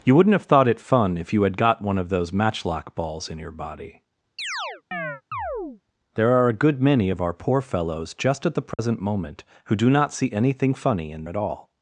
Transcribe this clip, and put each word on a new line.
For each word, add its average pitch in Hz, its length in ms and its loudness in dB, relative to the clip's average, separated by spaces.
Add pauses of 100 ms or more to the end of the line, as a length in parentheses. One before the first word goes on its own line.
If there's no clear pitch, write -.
"You 127 120 6
wouldn't 196 180 8
have 185 120 0
thought 135 220 6
it 113 120 2
fun 101 380 2
if 82 140 -6
you 104 120 4
had 95 140 0
got 117 240 2
one 101 180 -2
of 90 100 -4
those 90 240 -2
matchlock 98 640 -2
balls 80 340 -8
in 82 80 -10
your 78 140 -12
body. 76 500 -14 (2250)
There 113 180 2
are 123 160 4
a 117 60 0
good 139 260 0
many 131 300 2
of 90 120 -4
our 85 120 -2
poor 131 300 -2
fellows 82 500 -6
just - 320 -4
at 160 100 0
the 147 60 -2
present 117 400 -4
moment 95 420 -6 (220)
who 110 100 0
do 113 140 4
not 143 240 4
see - 180 -2
anything 131 440 0
funny 87 360 -2
in 78 160 -10
at 92 100 -8
all. 98 320 -6 (140)